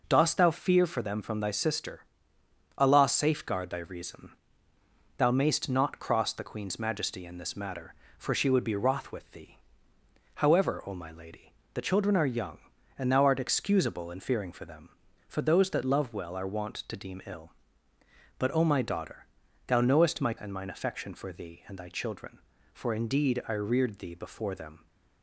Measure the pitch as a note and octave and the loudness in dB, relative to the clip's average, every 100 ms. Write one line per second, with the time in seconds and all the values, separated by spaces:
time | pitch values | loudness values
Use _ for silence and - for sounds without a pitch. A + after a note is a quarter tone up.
0 | - C3+ E3 - F3 - - F3+ F3 - | 4 4 4 4 4 4 4 4 4 -2
1 | G2+ G#2 G2 G#2+ G#2+ G2+ D#3 D3+ - E2+ | -4 -4 -4 -2 -2 0 -2 -2 -8 -14
2 | _ _ _ _ _ _ _ - C3+ C#3+ | _ _ _ _ _ _ _ 0 6 6
3 | C3+ - D3+ D3+ - F#2+ F#2 F2+ E2+ F2 | 6 2 0 -2 -2 -4 -2 -6 -6 -8
4 | F2+ - - _ _ _ _ _ _ _ | -10 -12 -18 _ _ _ _ _ _ _
5 | _ - B2 B2+ D3 - - C3 C#3 - | _ 0 2 4 2 2 0 2 0 -2
6 | - A2+ - - - G#2+ G2 - A2 G#2 | 0 2 2 -4 -8 -8 -8 -4 -4 -4
7 | F2+ G2 F2 F2 F2 G2+ G2+ F2 - - | -6 -8 -12 -10 -8 -6 -6 -8 -12 -20
8 | - - - B2 C#3 B2+ G#2+ G2+ A#2+ C3+ | -20 -10 -4 0 4 2 2 0 0 0
9 | - E2 - E2 D#2 - _ _ _ _ | -6 -14 -14 -18 -18 -20 _ _ _ _
10 | _ _ _ - D3 F3 D#3 F2 - F#2 | _ _ _ 0 4 4 4 -2 -8 -10
11 | E2 E2 E2 E2 - _ _ - - G3 | -10 -14 -16 -18 -20 _ _ -6 0 2
12 | G3 G3 C#3+ A#2 F2+ D#2 - _ _ - | 4 4 2 0 -4 -8 -20 _ _ -4
13 | B2+ C3 C#3 C3+ B2 - - G3+ C3 F2 | 2 6 6 2 0 -2 2 2 2 -2
14 | E2+ F2+ - A#2 F#2+ - E2 D#2 D#2+ _ | -8 -8 -2 -2 -2 -8 -12 -12 -18 _
15 | _ _ _ - C3+ F3 F#3 C#3+ B2+ C#3 | _ _ _ -2 2 4 4 0 2 2
16 | C3 G#2+ F2 F#2 F#2+ G#2 G#2 - - G#2 | 0 -4 -4 -4 -4 -4 -4 -8 -10 -10
17 | F#2+ F#2+ G2+ F2 E2 _ _ _ _ _ | -8 -10 -10 -12 -14 _ _ _ _ _
18 | _ _ - _ B2+ D#3 E3 C#3+ A2 E2+ | _ _ -20 _ 0 2 4 2 0 -4
19 | D#2+ - - _ _ _ - A#2+ B2 C#3+ | -6 -14 -20 _ _ _ 0 2 6 6
20 | E3+ - B2+ A2 G2+ G2 F#2+ - B2+ - | 4 2 -2 -2 -6 -8 -8 -4 -6 -6
21 | G#2+ F2+ F#2+ E2+ E2+ E2+ - G2 F2+ - | -12 -10 -10 -10 -12 -12 -12 -12 -8 -6
22 | A#2 G2 - - _ _ _ - B2 A2 | -6 -6 -12 -16 _ _ _ -6 -4 -2
23 | A2+ C#3 C#3+ A#2+ - G#2+ G#2 B2 B2 G2+ | 0 2 2 0 -2 -2 2 2 2 -2
24 | F2+ E2+ - - G#2+ F#2 D#2 D#2 _ _ | -10 -10 -12 -6 -4 -4 -10 -14 _ _
25 | _ _ | _ _